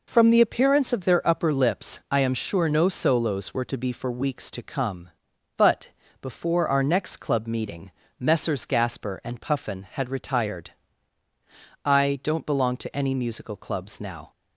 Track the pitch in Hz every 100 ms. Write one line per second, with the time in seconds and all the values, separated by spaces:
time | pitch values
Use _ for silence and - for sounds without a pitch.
0 | _ - 226 233 233 - 269 285 262 220
1 | 185 180 - 160 165 139 123 98 - -
2 | _ 139 131 127 - 196 165 151 180 -
3 | 151 123 117 98 - - 127 123 127 120
4 | 127 123 139 - - - - - 117 90
5 | 87 _ _ _ _ - 202 - - _
6 | _ _ 131 - 170 175 165 139 135 180
7 | - - - 117 117 113 101 85 82 _
8 | _ _ 127 165 - 143 - 123 120 -
9 | 104 92 123 123 - 147 - 95 98 -
10 | 123 131 - 131 110 90 - _ _ _
11 | _ _ _ _ _ - - _ 143 139
12 | 139 139 - 160 - 139 127 127 - 139
13 | 135 135 120 110 - 104 - 98 95 -
14 | 104 82 82 _ _